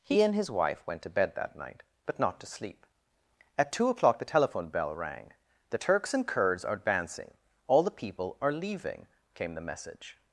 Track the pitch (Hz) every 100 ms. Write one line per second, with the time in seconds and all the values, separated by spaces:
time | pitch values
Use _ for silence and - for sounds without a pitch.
0 | _ 240 214 208 202 101 78 71 - 82
1 | 87 101 90 - - - 65 - _ _
2 | - - 113 - - - 107 - _ _
3 | _ _ _ _ _ - 143 - 247 240
4 | - 113 - 160 135 95 82 85 76 78
5 | 80 65 53 _ _ _ _ 113 - 202
6 | - 262 247 - 95 90 - 101 - 95
7 | 85 - 50 _ _ _ - 139 180 -
8 | 104 92 92 - 139 151 196 196 - -
9 | - _ _ - 87 80 82 73 85 -
10 | - - _